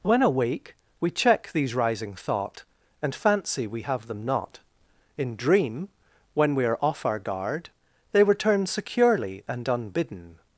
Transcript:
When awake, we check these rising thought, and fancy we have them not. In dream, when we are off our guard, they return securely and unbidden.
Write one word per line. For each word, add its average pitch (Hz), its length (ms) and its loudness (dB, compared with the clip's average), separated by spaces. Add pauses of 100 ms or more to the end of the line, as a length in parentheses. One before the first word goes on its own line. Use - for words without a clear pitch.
When 240 200 4
awake, 131 520 0 (240)
we 175 120 0
check - 420 2
these 135 220 -2
rising 113 400 -2
thought, 98 480 -4 (400)
and 139 100 -2
fancy 196 540 0
we 107 160 -8
have 113 260 -6
them 107 180 -8
not. 127 360 -4 (560)
In 127 180 -6
dream, 139 540 0 (460)
when 147 200 2
we 131 100 2
are 113 160 0
off 151 240 -2
our 110 140 0
guard, 101 500 -6 (440)
they 202 100 6
return 202 420 2
securely 180 840 0
and 120 200 -6
unbidden. 101 720 -4 (180)